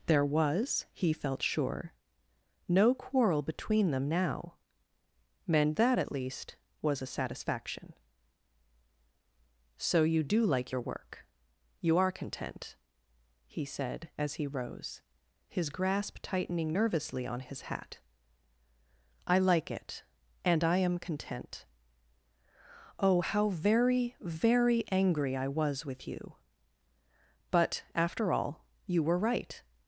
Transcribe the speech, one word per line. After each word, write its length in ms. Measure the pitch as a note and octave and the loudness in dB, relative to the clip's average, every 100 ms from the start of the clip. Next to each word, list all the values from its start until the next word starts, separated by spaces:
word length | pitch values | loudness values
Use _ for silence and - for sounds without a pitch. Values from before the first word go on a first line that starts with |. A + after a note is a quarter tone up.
| - | 2
There 180 | D3+ | 2
was, 600 | C#3+ D3+ D3+ E3 C#4 - - | 2 2 2 0 -2 -4 -6
he 200 | - E3+ | -2 0
felt 280 | D#3 C3+ C3+ | 0 -4 -2
sure, 520 | - - B2+ - E3+ _ _ _ _ _ _ _ - | -2 0 -2 -2 -8 _ _ _ _ _ _ _ 2
no 260 | F3+ A3 | 4 6
quarrel 480 | B3+ - C4 A3+ D3+ | 2 0 2 4 2
between 500 | C#3+ - - G#3+ F#3+ | 0 -6 0 2 4
them 160 | C3 C#3 | 2 0
now; 480 | E3+ F3 A1+ - _ _ _ _ _ _ _ _ _ - | 0 0 -2 -8 _ _ _ _ _ _ _ _ _ 0
and 280 | D#3+ D3+ | 2 4
that 240 | D#3 A#3+ A3+ | 4 2 2
at 120 | - | 0
least 440 | C3+ B2+ - - - _ _ | -4 -6 -8 -14 -18 _ _
was 200 | D#3 C#3+ | -2 -2
a 60 | - | -4
satisfaction." 840 | - C3 C#3 - B2 - - - - _ _ _ _ _ _ _ _ _ _ _ _ _ _ _ _ _ _ | -4 -4 -4 -4 -4 -6 -10 -12 -20 _ _ _ _ _ _ _ _ _ _ _ _ _ _ _ _ _ _
So 260 | - E3+ | 0 2
you 200 | D#3+ D#3+ | 4 2
do 200 | C#3+ G#3+ | 2 2
like 300 | A3 C3 B2+ | 2 0 -2
your 100 | B2+ | -4
work? 460 | B2 - _ - - _ _ _ _ _ | -4 -8 _ -20 -20 _ _ _ _ _
You 160 | E3+ E3 | 0 2
are 160 | F#3 | 0
content?" 640 | - A#2+ - - - - - _ _ _ _ _ _ _ | -2 -10 -8 -10 -10 -16 -18 _ _ _ _ _ _ _
he 180 | - | -8
said, 440 | C#3 - B2+ A#2+ - - | -8 -6 -6 -6 -10 -6
as 180 | D3 | -6
he 120 | - C#3+ | -4 -4
rose, 540 | C#3 B2 - - - _ _ _ _ _ | -4 -6 -8 -12 -14 _ _ _ _ _
his 200 | - D3+ | -4 -4
grasp 500 | - F#3 G3 G3+ - | -2 0 0 -4 -10
tightening 500 | - F#3 - F3 D#3+ | -4 -2 0 -2 0
nervously 560 | E3+ A3+ E3 - C3 A#2+ | 0 2 0 -2 -6 -4
on 140 | A#2+ | -6
his 220 | C3+ C3+ | -8 -12
hat 380 | - - - - _ _ _ _ _ _ _ _ _ _ _ _ - | -8 -8 -8 -20 _ _ _ _ _ _ _ _ _ _ _ _ 2
"I 120 | F#3 | 4
like 320 | F#3 E3+ - | 6 4 2
it, 320 | B2 - - _ _ _ _ | -10 -8 -16 _ _ _ _
and 180 | F3+ E3 | 2 4
I 140 | E3 F#3 | 4 2
am 220 | F3+ F3 | 2 0
content 680 | - D3+ - B2+ - - - _ _ _ _ _ _ _ _ _ - - - - | -4 -6 -4 -8 -8 -16 -18 _ _ _ _ _ _ _ _ _ -20 -20 -20 0
Oh, 240 | G3 F3+ | 4 4
how 280 | - G#3 G#3 | 2 0 0
very, 680 | E3+ F#3+ A3+ B3 B3+ A#3+ - | 2 2 4 4 2 -2 -4
very 640 | F3+ D#3+ A3+ B3 A#3+ A#3 - | -8 0 4 4 4 2 2
angry 460 | F#3+ F#3+ D3+ C#3 C3 | 2 4 2 0 -2
I 100 | C3+ | -2
was 400 | C#3+ D3+ C#3 D3 | 0 0 -2 -6
with 220 | C3 - | -8 -8
you! 280 | - - - _ _ _ _ _ _ _ _ _ _ _ | -8 -10 -16 _ _ _ _ _ _ _ _ _ _ _
But, 320 | F3 E3+ - - | 2 2 -2 -6
after 380 | - E3+ - G3+ | -2 -2 0 0
all, 340 | B2 - D#3 _ _ - | 0 0 -6 _ _ -2
you 180 | F3 | 0
were 140 | D3+ F3+ | 2 0
right. 440 | A3 B3 - - _ _ | 0 -2 -4 -16 _ _